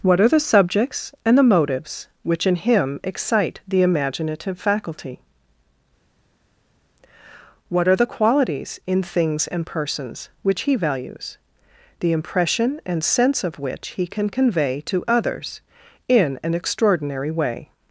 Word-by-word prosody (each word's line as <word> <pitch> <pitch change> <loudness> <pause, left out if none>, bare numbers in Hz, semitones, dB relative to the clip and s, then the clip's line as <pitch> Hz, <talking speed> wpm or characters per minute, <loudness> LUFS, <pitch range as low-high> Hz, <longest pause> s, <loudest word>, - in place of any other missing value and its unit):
What 185 -1 +4
are 220 +4 +6
the 315 - +5
subjects 215 0 +2
and 230 +3 +6
the 265 -4 +7
motives 150 -6 0 0.2
which 170 +2 0
in 185 - +4
him 175 - +1
excite 195 +1 -1
the 185 -1 +3
imaginative 160 +2 -1
faculty? 170 -11 -3 2.5
What 175 0 +1
are 185 - +6
the 240 - +3
qualities 230 - 0
in 185 0 +1
things 165 -4 -1
and 170 -2 -4
persons 150 -6 -6
which 195 -2 +1
he 280 -2 +1
values, 145 - -5 0.6
the 170 -1 0
impression 185 - 0
and 170 -3 -3
sense 255 - +3
of 175 -5 -5
which 140 -2 -6
he 180 - -4
can 205 +3 -3
convey 160 - 0
to 185 -2 -2
others, 235 0 -1 0.5
in 185 - +3
an 165 0 -1
extraordinary 155 -6 0
way? 150 -8 -4
180 Hz, 135 wpm, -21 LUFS, 155-215 Hz, 2.5 s, the